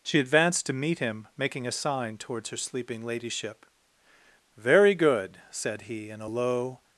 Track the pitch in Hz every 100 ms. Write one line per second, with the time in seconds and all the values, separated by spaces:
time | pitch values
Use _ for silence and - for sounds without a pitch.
0 | - 156 127 151 170 175 - 131 151 165
1 | 120 107 107 - 135 143 123 - 151 135
2 | 117 110 - 117 - 120 - 131 120 113
3 | 117 117 117 - 107 110 _ _ _ _
4 | _ _ _ _ _ - 113 170 202 185
5 | 160 117 95 - - - 120 107 104 110
6 | 107 107 107 117 123 123 127 127 _